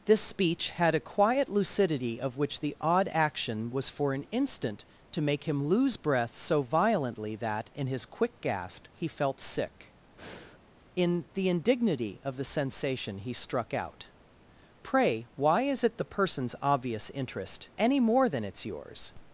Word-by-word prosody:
This 215 -1 +7
speech 175 -5 0
had 165 -2 +4
a 155 - 0
quiet 240 +7 +4
lucidity 160 - +1
of 130 -1 -4
which 145 0 -1
the 145 -1 -3
odd 175 +5 +4
action 125 -8 0
was 135 +1 -2
for 140 -2 -1
an 140 - -5
instant 210 - -2 0.3
to 165 - -2
make 145 -1 +1
him 145 -2 -1
lose 230 - +4
breath 125 -9 0
so 150 -4 +1
violently 130 - +1
that, 110 0 -4
in 145 - -3
his 130 -1 -4
quick 230 +1 -2
gasp, - - -4
he 170 - -4
felt 140 -3 -2
sick. - - -6 1.0
In 175 -1 +1
the 190 -1 +1
indignity 175 - +2
of 135 -1 -5
the 140 - -4
sensation 130 -6 -3
he 110 +5 -7
struck - - -4
out." - - -5 0.7
Pray, 245 - +3
why 155 - +4
is 270 -2 0
it 230 -1 +2
the - - -1
person's 150 - -1
obvious 130 -6 0
interest 135 -3 -7
any 250 +6 +5
more 250 +3 +6
than 115 - -3
it's 95 - -8
yours - - -8
150 Hz, 160 wpm, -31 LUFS, 125-195 Hz, 1.0 s, This